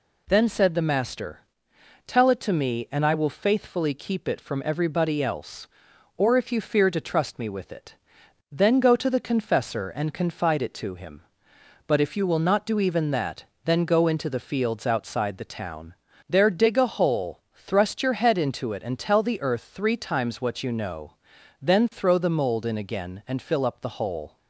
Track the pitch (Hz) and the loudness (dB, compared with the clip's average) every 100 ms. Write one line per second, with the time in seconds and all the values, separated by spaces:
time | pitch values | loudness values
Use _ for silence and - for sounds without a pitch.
0 | _ _ - 202 226 - 190 165 160 139 | _ _ 2 4 4 2 2 2 0 0
1 | 127 - 92 - _ _ _ _ - _ | -2 -8 -10 -10 _ _ _ _ -20 _
2 | - 247 254 247 - 165 135 117 117 147 | 0 4 6 4 2 2 2 -2 -2 0
3 | 151 160 151 - 202 208 - 180 156 139 | 2 2 0 0 0 0 -2 -2 -2 -4
4 | - 185 - - - 139 147 156 170 151 | -4 -4 -2 -6 -4 -4 -2 0 0 0
5 | 160 151 131 82 - - - _ _ _ | 0 0 -2 -4 -8 -18 -20 _ _ _
6 | _ - 208 254 - 233 - 214 190 165 | _ -2 2 2 0 -4 0 2 2 2
7 | - 175 - - 113 98 - - - - | 0 -2 -2 -6 -6 -6 -10 -16 -18 -20
8 | _ _ - _ _ 143 202 254 247 240 | _ _ -20 _ _ 0 2 4 4 4
9 | 262 247 - 226 - 156 - 113 95 123 | 2 -2 0 -2 2 0 0 -6 -6 -4
10 | 156 - 175 - 170 151 120 - 104 87 | -6 -2 -4 0 0 0 -4 -6 -8 -8
11 | 90 73 _ _ _ _ - _ - 147 | -12 -16 _ _ _ _ -20 _ -2 0
12 | 147 202 190 160 165 208 - 214 190 165 | 0 0 0 0 2 0 0 0 0 0
13 | 151 131 92 73 - _ - 170 170 165 | 0 -2 -4 -8 -20 _ 0 0 4 4
14 | 165 160 156 123 - 139 120 113 123 113 | 4 0 -2 -6 -4 -2 -2 -2 0 -2
15 | - 123 104 95 - - 92 78 82 - | -2 -4 -4 -6 -12 -10 -10 -10 -14 -20
16 | _ _ - 180 208 170 226 226 247 - | _ _ 0 4 4 4 2 2 -2 2
17 | 165 113 90 - _ _ - 196 208 - | 0 2 -4 -10 _ _ 0 2 2 0
18 | 262 202 233 190 143 - 120 98 98 127 | -2 2 2 2 -2 -2 -6 -6 -6 -6
19 | - 208 214 226 135 120 - - 208 226 | 0 2 2 -2 -2 -4 -6 -4 -2 -2
20 | - 143 120 110 123 - 127 117 101 80 | -2 -2 -2 -2 -4 -4 -4 -2 -4 -6
21 | 76 _ _ - - _ 139 196 233 - | -12 _ _ -20 -20 _ 2 4 2 0
22 | 190 180 175 160 135 113 113 107 98 104 | 2 2 2 0 0 -2 -2 -4 -4 -6
23 | 90 92 - 131 - 151 127 - 120 - | -6 -10 -6 -8 -2 -2 -2 -4 -12 -4
24 | 104 82 76 _ | -4 -4 -10 _